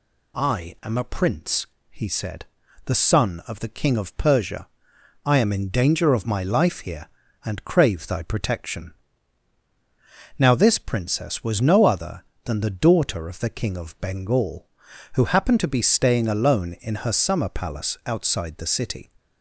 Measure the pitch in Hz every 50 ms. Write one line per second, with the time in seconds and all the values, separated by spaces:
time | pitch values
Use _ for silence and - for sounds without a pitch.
0 | _ _ _ _ _ _ _ 135 135 143 120 92 82 85 - - - 110 113 123
1 | 123 - - - 185 156 98 76 - - - - - _ _ _ _ _ - -
2 | 113 95 - - - 90 80 82 - _ _ _ _ _ _ - - - 127 -
3 | - - - 151 123 101 87 82 - - 117 - - 107 _ - - 147 127 110
4 | 98 - _ - - 151 139 123 95 - 92 85 82 _ _ _ _ _ _ _
5 | _ _ _ _ _ 143 147 135 117 104 101 98 98 92 92 123 123 143 160 160
6 | 170 151 131 110 - 113 104 98 92 92 107 127 165 180 - - - 92 82 73
7 | 69 _ _ _ _ _ _ _ - 113 104 - _ - - 185 156 117 95 85
8 | - - 98 85 80 - - 104 - - 120 - - - - 85 82 80 - _
9 | _ _ _ _ _ _ _ _ _ _ _ _ _ _ _ _ _ _ _ _
10 | _ _ - - - - - - 139 127 123 131 185 226 - - _ - - 101
11 | 85 87 - - 85 - - - - 113 110 95 123 147 180 214 220 139 101 -
12 | 85 82 82 95 _ _ _ _ _ - 113 107 101 107 95 90 - 160 180 175
13 | 139 - - 87 80 85 92 - - 117 - - - 104 92 87 82 80 - _
14 | - 92 95 95 95 98 123 131 110 82 78 - _ _ _ _ _ - - -
15 | - - - - 123 - - 190 - - 247 220 - 147 - 123 107 - - -
16 | 131 127 123 120 113 107 104 104 117 143 139 104 87 87 85 - - 113 107 -
17 | - 120 104 - - - 190 175 113 95 - - 95 82 73 69 - - - -
18 | _ - 117 110 - - - 110 87 82 78 - 85 - - - 123 - - -
19 | - _ _ _ _ _ _ _